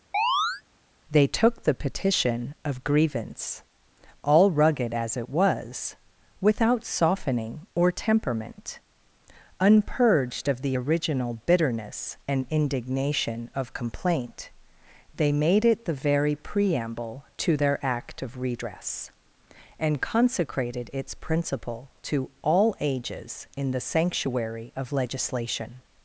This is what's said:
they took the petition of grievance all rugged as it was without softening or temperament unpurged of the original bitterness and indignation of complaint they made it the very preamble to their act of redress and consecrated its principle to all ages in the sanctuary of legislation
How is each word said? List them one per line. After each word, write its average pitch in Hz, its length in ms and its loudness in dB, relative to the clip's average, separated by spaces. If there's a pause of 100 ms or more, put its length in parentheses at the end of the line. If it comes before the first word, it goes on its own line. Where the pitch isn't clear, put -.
(1080)
they 143 160 4
took - 380 2
the 147 100 2
petition 127 800 -2 (120)
of 131 180 -4
grievance 143 760 -2 (600)
all 170 280 6
rugged 143 420 2
as 117 240 -2
it 120 140 -4
was 127 680 0 (460)
without 226 420 4
softening 135 800 0 (120)
or 175 160 4
temperament 131 920 -2 (760)
unpurged 202 920 4
of 123 100 0
the 135 160 0
original 131 720 0
bitterness 127 720 0 (100)
and 135 220 0
indignation 131 1040 0
of 135 200 -4
complaint 123 760 -4 (680)
they 147 160 2
made 165 320 4
it 233 220 2
the 165 80 -2
very 143 420 2
preamble 120 880 -2 (140)
to 160 180 2
their 143 300 2
act 120 360 -4
of 127 180 -8
redress 120 720 -6 (680)
and 151 220 0
consecrated 127 920 0
its 135 220 -6
principle 139 760 -4 (120)
to 135 280 -2 (120)
all 190 380 2
ages 131 680 -4 (100)
in 139 140 -2
the 127 100 -2
sanctuary 120 960 -2
of 131 160 -6
legislation 123 880 -4 (220)